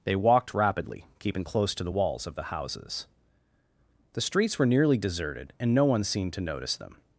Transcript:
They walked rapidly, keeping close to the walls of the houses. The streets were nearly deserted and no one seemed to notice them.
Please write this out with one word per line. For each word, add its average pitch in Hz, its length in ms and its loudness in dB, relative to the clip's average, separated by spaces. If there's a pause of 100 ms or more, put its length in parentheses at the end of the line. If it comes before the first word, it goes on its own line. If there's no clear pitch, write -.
They 98 120 0
walked 113 400 4
rapidly, 95 500 0 (140)
keeping 95 240 -4
close 101 320 0
to - 80 -6
the 87 80 -4
walls 87 360 -2
of 80 100 -10
the 78 80 -8
houses. - 640 -8 (1040)
The - 80 -6
streets 208 360 0
were 139 80 4
nearly 135 320 4
deserted 82 640 -6
and 120 140 2
no 139 120 6
one 113 180 4
seemed 95 300 -2
to 95 80 -6
notice 71 360 -4
them. - 220 -18 (180)